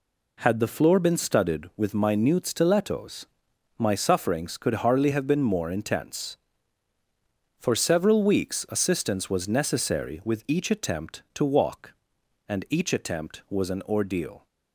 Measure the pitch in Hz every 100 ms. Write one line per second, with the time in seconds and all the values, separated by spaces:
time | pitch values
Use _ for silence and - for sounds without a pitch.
0 | _ _ _ - 120 113 113 - 156 190
1 | 175 170 - 117 87 78 85 - 104 107
2 | 104 104 120 180 - - 170 202 - -
3 | 107 - - _ _ _ _ - 113 98
4 | - 180 - 82 87 - 127 107 117 131
5 | 143 143 135 147 127 90 82 95 - 87
6 | - - - - _ _ _ _ _ _
7 | _ _ _ _ _ _ - 110 - 170
8 | 196 220 202 151 71 - - 107 - 180
9 | - 95 - 95 92 120 147 131 - 78
10 | 62 78 110 110 - 165 - 110 - 82
11 | 80 - _ - 147 139 76 - - _
12 | _ _ _ _ - 101 - 160 180 120
13 | - 82 78 - _ 98 92 95 - 104
14 | 98 92 73 - _ _ _